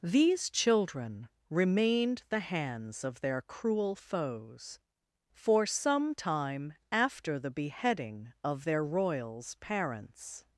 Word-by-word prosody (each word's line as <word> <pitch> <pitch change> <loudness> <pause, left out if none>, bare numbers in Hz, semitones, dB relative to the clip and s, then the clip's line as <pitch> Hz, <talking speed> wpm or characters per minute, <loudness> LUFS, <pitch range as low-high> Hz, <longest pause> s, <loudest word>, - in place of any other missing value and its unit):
"These 320 - +5
children 130 - +2 0.2
remained 225 +8 +3
the 220 - +1
hands 130 - -5
of 130 -2 -6
their 130 -2 -1
cruel 210 - -1
foes 125 - -7 0.5
for 220 -1 +4
some 285 +7 +2
time 145 - -3 0.2
after 220 - +1
the 140 +1 -6
beheading 125 - -3
of 140 -1 -3
their 155 -1 +1
royals 140 -9 -2
parents. 170 - -6
160 Hz, 110 wpm, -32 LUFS, 130-220 Hz, 0.5 s, These